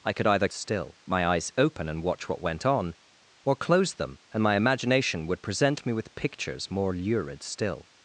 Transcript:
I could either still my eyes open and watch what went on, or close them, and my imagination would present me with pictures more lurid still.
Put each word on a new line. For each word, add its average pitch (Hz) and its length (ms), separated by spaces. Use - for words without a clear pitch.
I 107 100
could - 140
either 98 240
still 95 560
my 90 180
eyes 87 300
open 131 300
and 80 160
watch 85 240
what - 140
went 85 240
on, 110 300
or 135 100
close 180 400
them, 67 220
and 110 120
my 107 120
imagination 120 720
would 90 140
present 143 440
me 123 80
with 110 220
pictures - 560
more 95 240
lurid 90 480
still. - 480